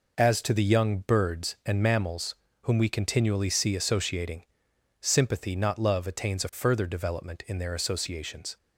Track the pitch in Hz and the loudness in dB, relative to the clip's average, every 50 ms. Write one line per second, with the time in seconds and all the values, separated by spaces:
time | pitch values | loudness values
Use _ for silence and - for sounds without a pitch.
0 | _ _ _ - 120 120 113 - - - 113 107 104 98 110 113 113 107 104 95 | _ _ _ 4 4 4 4 2 0 0 2 2 4 6 6 4 4 2 0 -2
1 | 92 - 117 107 98 87 85 82 82 - - _ _ - 104 101 104 113 113 110 | 0 2 2 2 2 0 -2 -4 -8 -10 -10 _ _ -2 0 2 4 4 4 2
2 | 98 87 85 85 - - - _ _ _ _ _ _ - 120 110 113 107 - 117 | 0 -2 -4 -6 -8 -10 -10 _ _ _ _ _ _ 0 2 2 2 2 0 -2
3 | 101 - - 123 117 110 101 98 101 95 - - - 110 98 90 - - 117 101 | -2 0 2 2 2 2 2 0 0 0 0 0 0 0 0 0 0 0 0 0
4 | - - - 87 87 85 82 82 _ _ _ _ _ _ _ _ _ _ _ _ | 0 -2 -4 -4 -6 -6 -8 -12 _ _ _ _ _ _ _ _ _ _ _ _
5 | - - - 147 131 - 110 - - 104 90 92 104 104 101 113 110 107 98 92 | -2 2 2 2 2 2 -2 -4 -2 -4 -2 0 0 0 0 2 2 2 2 2
6 | 87 95 92 - - 104 95 95 - 95 - - - 123 127 110 98 87 90 87 | -2 -6 -8 -4 -4 -4 -2 -2 -4 -6 -6 0 0 2 2 2 0 -4 -4 -4
7 | 90 87 85 - - 87 85 - - - 101 90 87 87 87 85 - - 95 85 | -4 -4 -4 -6 -8 -10 -12 -12 -8 -8 -6 -4 -4 -4 -4 -4 -4 -4 -4 -4
8 | - - 87 80 78 - - 78 87 - - _ _ _ _ | -6 -6 -8 -8 -8 -10 -12 -12 -14 -14 -14 _ _ _ _